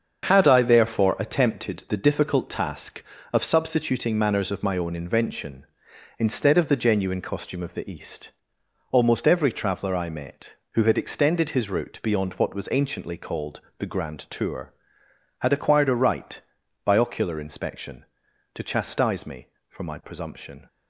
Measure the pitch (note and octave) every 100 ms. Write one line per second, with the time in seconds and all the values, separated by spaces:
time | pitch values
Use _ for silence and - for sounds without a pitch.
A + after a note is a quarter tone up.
0 | _ _ - G3 D#3 B2+ A#2+ A#2+ A2 -
1 | F#2+ - G#2+ - A#2+ G#2+ - - - G#2
2 | C#3+ C#3+ D3 C3+ - - D#2+ D2 - -
3 | - - - - - D#3+ D#3+ E3 - B2
4 | A#2+ G#2+ G#2+ G2+ F#2+ G2+ G2 F#2 E2+ E2+
5 | F2 A2+ A2+ - D#2 C2+ - _ _ -
6 | - _ A2+ - C#3+ E3 D3+ C3+ A#2+ G#2+
7 | F#2+ F#2 - F#2+ - F2+ F2 - - F2
8 | - - - _ _ _ _ _ _ B2+
9 | A#2 A#2 D3+ E3+ D3 - G#2 F#2 F#2+ F#2
10 | E2+ D#2 C#2 _ - - _ - A2 A2
11 | - - D3 E3+ D#3+ C3 G2+ F2+ D2 -
12 | A2+ G#2 F#2+ - A2 G2 - C3 C#3 -
13 | - E2+ - E2 D2+ - _ _ G2 F#2+
14 | D#2 D2+ - - G2 C#2 C2+ _ _ _
15 | _ _ _ _ D#3 C#3+ - D3 C#3 B2
16 | B2 B2 - - _ _ _ _ - G2+
17 | A#2+ - F#2+ D#2 D2+ - E2 - - B1
18 | _ _ _ _ _ - - A#2 G2+ -
19 | A#2+ G2 D#2+ C2 - _ _ - F2 D2+
20 | - E2 E2 - - C#2 - _